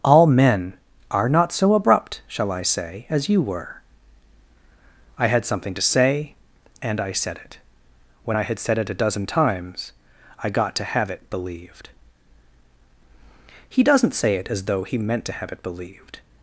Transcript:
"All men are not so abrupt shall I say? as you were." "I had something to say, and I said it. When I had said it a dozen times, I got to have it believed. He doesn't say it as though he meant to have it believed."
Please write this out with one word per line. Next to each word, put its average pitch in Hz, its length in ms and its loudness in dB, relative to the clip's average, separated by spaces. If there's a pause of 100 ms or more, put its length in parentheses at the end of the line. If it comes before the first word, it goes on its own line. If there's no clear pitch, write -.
"All 151 220 8
men 123 520 4 (340)
are 107 180 0
not 165 220 2
so 196 240 4
abrupt - 520 2
shall 104 240 -4
I 92 120 -4
say? 90 460 -4
as 147 200 -2
you 202 120 4
were." 92 420 -6 (1300)
"I 123 100 0
had 113 180 2
something 95 300 -6
to - 60 -6
say, 139 540 0 (460)
and 107 180 -4
I 98 120 -6
said 87 260 -6
it. - 220 -20 (640)
When 110 140 -2
I 107 80 0
had 104 160 -4
said 110 200 0
it 107 100 -2
a 101 60 -4
dozen 101 320 -2
times, 92 680 -2 (480)
I 104 100 -4
got 104 260 -2
to 101 80 -6
have 107 260 -2
it - 180 -12
believed. 90 600 -10 (1800)
He 254 140 2
doesn't 247 320 4
say 101 220 2
it 90 120 -6
as 98 160 -4
though 98 200 -2
he - 120 -4
meant 110 280 -2
to - 80 -8
have - 180 -10
it - 120 -14
believed." 90 580 -12 (220)